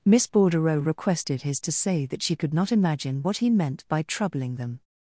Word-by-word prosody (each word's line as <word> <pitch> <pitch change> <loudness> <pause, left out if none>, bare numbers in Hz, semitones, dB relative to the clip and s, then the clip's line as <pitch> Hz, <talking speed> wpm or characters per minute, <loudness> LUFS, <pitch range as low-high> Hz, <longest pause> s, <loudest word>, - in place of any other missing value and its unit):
"Miss 225 +4 +7
Bordereau 165 -6 +3
requested 155 - -2
his 140 -2 -2
to 165 - -4
say 160 -3 0
that - - -7
she 170 - +1
could 160 -2 -3
not 190 +5 +1
imagine 150 - 0
what 190 +7 -2
he 240 0 +2
meant 165 - 0
by 155 0 0
troubling 140 - -3
them. 120 0 -8
160 Hz, 205 wpm, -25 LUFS, 140-195 Hz, -, Miss